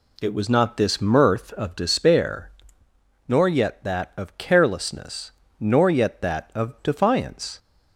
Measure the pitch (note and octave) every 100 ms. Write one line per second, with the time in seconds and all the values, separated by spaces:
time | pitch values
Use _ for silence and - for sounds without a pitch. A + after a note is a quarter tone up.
0 | _ - G#2+ G#2+ G2+ A#2+ A2+ - G2+ -
1 | G2+ B2+ B2+ F#2 - - G2 - F2 -
2 | D#3+ D#3+ B1 G1+ - - - _ _ _
3 | _ _ - B2+ F#3 D#3 G#2 - G2+ F2+
4 | F2 - G2 - - F3+ C#3+ F#2 - -
5 | - - - _ _ _ G#2 B2+ F#3 D3
6 | G#2+ - F2+ D#2+ - A2 A2+ - - C#3+
7 | G#3 B3+ D2 - - - _ _ _